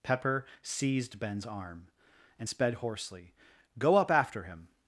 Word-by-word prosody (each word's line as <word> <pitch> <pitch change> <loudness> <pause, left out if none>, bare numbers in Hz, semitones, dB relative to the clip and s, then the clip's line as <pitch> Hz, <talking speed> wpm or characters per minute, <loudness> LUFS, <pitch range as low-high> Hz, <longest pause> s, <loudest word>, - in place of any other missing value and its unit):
Pepper 135 +1 0 0.2
seized 130 -5 -2
Ben's 105 -2 -5
arm 90 -6 -11 0.5
and 115 -1 -6
sped 120 +1 +1
hoarsely, 95 -7 -8 0.5
"Go 155 +10 +6
up 190 -3 +5
after 135 - +3
him." 85 -2 -16
115 Hz, 135 wpm, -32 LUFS, 95-135 Hz, 0.5 s, Go